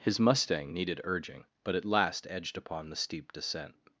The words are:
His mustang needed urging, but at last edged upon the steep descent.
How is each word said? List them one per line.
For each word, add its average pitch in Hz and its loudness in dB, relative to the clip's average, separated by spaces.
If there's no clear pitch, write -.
His - 2
mustang 90 4
needed 87 -2
urging, 82 -4
but 95 0
at 90 0
last 104 2
edged 90 -6
upon 80 -6
the 78 -8
steep - -6
descent. - -6